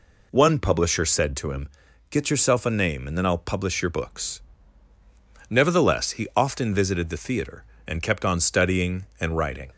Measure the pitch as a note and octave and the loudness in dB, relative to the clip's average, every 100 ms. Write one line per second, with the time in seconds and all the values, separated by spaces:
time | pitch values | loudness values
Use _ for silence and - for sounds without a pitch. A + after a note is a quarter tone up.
0 | _ _ _ B2 D#3 D3 - E2+ E2+ - | _ _ _ 4 6 4 2 2 2 0
1 | D#2 - D2+ C#2 D2+ C#2 C#2 _ _ _ | 0 0 0 -2 -6 -8 -10 _ _ _
2 | _ D3 C#3 C#3+ - B2 A#2+ G#2+ F#2 C#2 | _ -4 -2 0 2 2 0 0 0 -2
3 | C2 E2 F#2 E2+ - G2+ F#2+ - F2+ D2+ | -6 0 0 0 -2 -4 -2 -2 -2 -4
4 | B1 - - - - - - _ _ _ | -8 -8 -10 -10 -18 -20 -20 _ _ _
5 | _ _ _ - - A2+ D3+ F3 A2+ B1 | _ _ _ -20 0 4 4 4 4 2
6 | - - A2 - C3+ - A#2 G2 F#2+ F2+ | -4 -6 -2 0 0 0 -2 0 0 0
7 | E2 E2 - A#2+ - - - - - D#2+ | -4 -6 -4 -4 -6 -12 -20 -20 -10 -6
8 | - A2 G2+ F2 - G2 F2+ F#2 F2+ F2+ | -4 -2 0 0 2 2 2 2 0 -4
9 | G2 - E2 E2 D2+ C#2 C2+ | -10 -6 -4 -2 -4 -6 -14